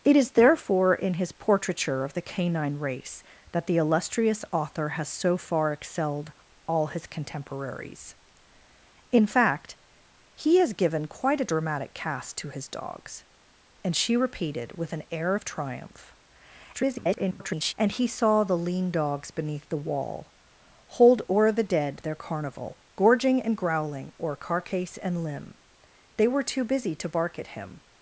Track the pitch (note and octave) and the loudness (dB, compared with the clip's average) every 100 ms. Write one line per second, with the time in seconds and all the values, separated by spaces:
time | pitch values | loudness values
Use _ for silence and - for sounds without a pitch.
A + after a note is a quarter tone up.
0 | C#4+ C#4+ B3 - A#3+ D#4+ - F#3 F#3 - | 6 6 6 6 8 6 2 2 4 2
1 | G3 E3 F3+ - - G3 - F3 - C3+ | 0 0 -4 -2 2 4 2 -4 -2 -2
2 | C3+ - - - F3 E3 D3 C#3+ D3 C3 | -2 -6 -8 -2 0 0 -2 -2 -4 -6
3 | - - - - - E3+ E3 E3+ D#3 D#3+ | -10 -18 -20 -20 -6 -4 2 2 4 2
4 | - - A3 G#3+ - E3 D3 - D3+ D#3 | 0 0 0 0 -2 -4 -2 -4 -4 -4
5 | D3+ - F#3 F3+ - E3 D#3 D3 - - | -6 -2 0 0 0 0 0 -2 -8 -4
6 | D3+ D3 D#3 - _ _ - E3 D3+ E3 | -2 -4 -8 -16 _ _ -2 0 0 -4
7 | - - C#3+ D3 C#3 C3+ C3+ - - - | -8 -8 -8 -8 -8 -8 -6 -8 -12 -14
8 | - - _ _ _ - _ _ _ _ | -18 -20 _ _ _ -20 _ _ _ _
9 | _ B3 G#3 B3+ A3 C#3+ - - _ _ | _ 4 4 4 2 0 -8 -20 _ _
10 | _ _ _ - D4+ F4+ D#4+ - E3+ D#3+ | _ _ _ -4 4 4 4 2 0 0
11 | D3+ - C4 D4 A#3+ D#3+ D#3+ D3 - - | -4 -4 -2 0 0 0 -2 -4 -6 -8
12 | D#3+ C3+ - - D3 C#3 - - - G1+ | -6 -6 -8 -10 -10 -10 -10 -10 -10 -12
13 | - - - _ _ _ _ _ F#3 E3+ | -16 -18 -20 _ _ _ _ _ -4 -2
14 | - A#3+ B3+ - D#3+ D3 A#2 - E3 D#3+ | 0 2 0 -2 -4 -4 -8 -8 -6 -6
15 | - E3 E3+ G3+ - - C#3 B2 - - | -8 -4 -2 -2 -4 -8 -8 -8 -12 -20
16 | - - _ - - - - - C4+ A#3+ | -20 -20 _ -20 -20 -20 -16 -2 -2 0
17 | G3+ - F#3+ - - D#3+ - - G#3 - | -2 0 -2 -4 -6 -4 -4 0 -2 0
18 | B3 - A3 G#3+ G3 F3 F3 F3+ F#3 E3 | -2 2 4 4 2 0 0 -2 0 0
19 | D3 C#3+ - - D3+ D3 - D3+ D#3 D3 | -2 -4 -6 -6 -6 -6 -6 -6 -4 -4
20 | B2 - - _ _ _ _ _ _ - | -4 -8 -12 _ _ _ _ _ _ 8
21 | A#3+ B3 - G3 G#3+ G#3+ G3+ E3 C#3+ C#3+ | 8 8 2 4 4 2 0 0 0 -4
22 | D#3 D#3 - D#3 D3 - B2 - _ - | -8 -8 -6 -4 -4 -8 -10 -12 _ 4
23 | G3 A#3+ C4 B3+ A3+ A3 F3 D#3+ D3+ C#3 | 6 6 4 2 0 -2 0 0 -2 -6
24 | C#3 - E3 C#3 - F3 - F#3 F3+ - | -12 -6 -6 -6 -2 -2 -2 -4 -4 -6
25 | F#3 F3 D#3+ C#3+ - - _ _ _ _ | -4 -2 -4 -8 -12 -20 _ _ _ _
26 | _ - A3+ C#4 C4 C4+ A#3+ C4+ G#3+ D3+ | _ 0 2 2 -2 -4 0 -2 -2 -4
27 | E3 E3 E3+ - - - F#2+ C#3+ _ _ | -4 -2 -2 -6 -12 -12 -14 -16 _ _